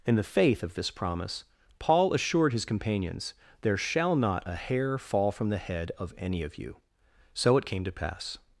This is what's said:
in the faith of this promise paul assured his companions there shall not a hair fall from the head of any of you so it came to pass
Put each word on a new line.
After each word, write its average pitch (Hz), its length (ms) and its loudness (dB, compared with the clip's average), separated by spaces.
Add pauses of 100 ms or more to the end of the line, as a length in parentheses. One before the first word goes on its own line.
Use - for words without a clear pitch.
in 117 120 4
the 104 80 4
faith 160 400 4
of 87 100 -6
this 87 160 -4
promise 87 540 -4 (340)
paul 175 380 4
assured 160 380 2
his 113 120 -2
companions 95 720 -2 (260)
there 101 160 2
shall 170 380 0
not 110 320 2
a 90 80 -6
hair 131 420 -2
fall 101 340 0
from 107 180 -4
the 104 120 -2
head 85 380 -6
of 92 180 -8
any 92 240 -4
of 76 160 -8
you - 200 -12 (580)
so 123 220 6
it - 80 2
came 92 180 -4
to 92 80 -4
pass - 480 -8 (200)